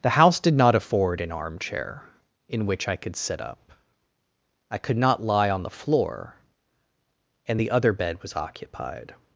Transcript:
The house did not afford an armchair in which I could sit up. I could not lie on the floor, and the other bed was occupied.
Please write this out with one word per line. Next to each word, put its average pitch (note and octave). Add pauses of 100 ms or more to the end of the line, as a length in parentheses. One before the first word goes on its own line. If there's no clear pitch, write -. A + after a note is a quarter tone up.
The B2
house E3
did E3
not B2
afford F#2+
an E2+
armchair E2 (440)
in A2
which G2
I F#2+
could -
sit -
up. - (1000)
I G#2+
could A2+
not B2
lie G#2
on F#2+
the -
floor, - (1080)
and A2+
the A2+
other A#2+
bed F2
was -
occupied. - (220)